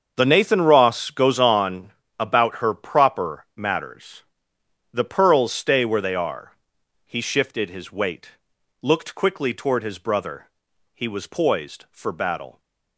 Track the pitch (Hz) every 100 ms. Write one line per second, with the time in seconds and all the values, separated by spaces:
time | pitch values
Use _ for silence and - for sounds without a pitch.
0 | _ - 127 175 214 202 160 143 120 -
1 | - - 131 127 123 107 95 92 98 _
2 | _ - 107 120 117 - 113 101 - 151
3 | 139 - 85 73 _ - 104 90 71 -
4 | - - _ _ _ _ _ _ _ 120
5 | 120 - 190 147 117 - - 135 117 107
6 | 95 92 85 64 - _ _ _ _ _
7 | _ 120 - 139 127 117 98 92 87 95
8 | 101 80 - _ _ _ _ _ 123 160
9 | - - 190 190 135 110 139 123 107 95
10 | 113 104 85 71 _ _ _ _ _ _
11 | 117 101 - - 156 95 73 - - -
12 | 113 82 92 80 67 _ _ _ _